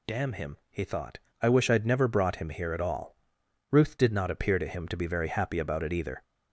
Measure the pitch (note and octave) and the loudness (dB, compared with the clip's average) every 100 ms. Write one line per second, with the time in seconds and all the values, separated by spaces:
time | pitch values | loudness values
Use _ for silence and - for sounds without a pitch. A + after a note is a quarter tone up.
0 | - A2 C#3 G2 D2 - _ - F#2+ F2 | -6 -4 -4 -4 -8 -10 _ -8 -4 -4
1 | C2 - _ _ A#2 B2+ - A2+ A2 C3 | -6 -14 _ _ 4 4 4 2 2 2
2 | B2+ G#2+ F#2 - D#2+ D#2+ E2+ E2 F2 D2+ | 2 2 0 -2 -8 -4 -4 -2 -2 -4
3 | - _ _ _ _ _ _ C#3+ D#3 - | -8 _ _ _ _ _ _ 4 4 2
4 | B2 G2+ F2+ D#2+ - F#2+ - F2+ D#2+ F2 | 2 2 -2 -2 0 0 0 -6 -6 -4
5 | E2+ E2+ D#2+ - F#2 F2 D#2 D#2 D#2 E2+ | -2 -2 -2 -2 -2 -2 -2 -2 -2 -4
6 | C#2+ B1+ _ _ _ | -4 -8 _ _ _